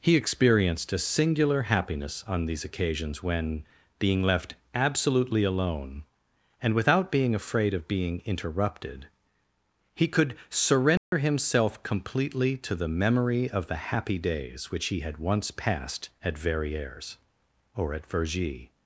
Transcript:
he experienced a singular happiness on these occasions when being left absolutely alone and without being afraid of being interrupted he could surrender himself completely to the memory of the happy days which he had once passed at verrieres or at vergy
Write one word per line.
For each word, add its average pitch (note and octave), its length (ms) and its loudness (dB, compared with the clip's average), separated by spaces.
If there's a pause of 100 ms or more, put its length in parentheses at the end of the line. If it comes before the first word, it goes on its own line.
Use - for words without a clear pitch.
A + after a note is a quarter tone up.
he E3+ 140 6
experienced G#2+ 760 4
a F#2+ 60 0
singular D3 640 2
happiness F#2 640 -2
on F2 200 0
these D#2+ 180 -4
occasions D#2+ 560 -4
when E2 440 -2 (340)
being F#2+ 240 2
left F#2 320 2 (180)
absolutely B2+ 680 2
alone D#2+ 640 -2 (540)
and A#2 140 0
without D3 380 2
being C3 240 2
afraid G#2 400 0
of E2 120 -6
being F2 380 -2
interrupted E2+ 840 -4 (840)
he E3 140 2
could D3+ 280 2 (140)
surrender D3 680 2
himself C3+ 640 2
completely C3 760 -2
to - 160 -6
the E2+ 140 -2
memory A#2+ 640 2
of F#2+ 180 -2
the - 240 -6
happy G#2+ 260 -2
days D#2 540 -4
which F2 160 -4
he F#2 140 -2
had D2 180 -8
once G2 320 0
passed - 580 -4 (140)
at E2 120 -2
verrieres D2+ 840 -4 (580)
or D#2+ 180 -2
at D#2 140 -8
vergy D#2+ 640 -4 (140)